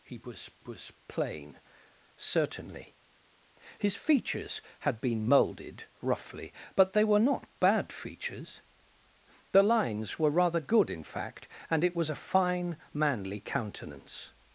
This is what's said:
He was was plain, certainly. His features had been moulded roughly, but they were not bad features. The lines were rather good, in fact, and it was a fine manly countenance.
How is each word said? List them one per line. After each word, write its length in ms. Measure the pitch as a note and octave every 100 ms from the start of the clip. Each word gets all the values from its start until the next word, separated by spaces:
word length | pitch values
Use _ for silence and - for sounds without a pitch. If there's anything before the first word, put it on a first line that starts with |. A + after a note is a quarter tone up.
He 140 | - A#2+
was 340 | B2 G#2 - _
was 340 | - A2+ - - -
plain, 520 | - C3 D#2+ D2 C#2+ _ - - _ _ _
certainly. 760 | - E3+ D3 - - D#2+ - _ _ _ _ _ _ _ - -
His 160 | G3+
features 640 | - - C#4+ - G#2+ D2+ - - -
had 200 | D3 A#2
been 300 | B2+ A2+ G#2+
moulded 560 | C#3 G2 D#2+ D2 - - _
roughly, 520 | B2+ A#2+ - E2 D#2 - -
but 180 | - F#3
they 120 | G#3
were 140 | G#3+ G#3
not 280 | A#3+ C4+ - _
bad 320 | F#3 G#3+ -
features. 720 | - - E2+ - G#2+ E3 - _ _ _ _ _ _ _ - _
The 100 | G3
lines 560 | G3+ A3+ C3+ G#2+ G#2+ -
were 120 | D#3
rather 300 | D3+ F3+ E3
good, 300 | C#3 A3 D3
in 120 | E2+
fact, 440 | D#2 - G#2 - - - -
and 160 | D#3+
it 100 | F3
was 160 | F3 D3+
a 40 |
fine 640 | C#3 - F#3+ F3+ F3+ F3 D#3+ -
manly 480 | D3 D3+ A#2 F#2+ G2+
countenance. 920 | - C3 G#2+ - - C#2+ - - - _ _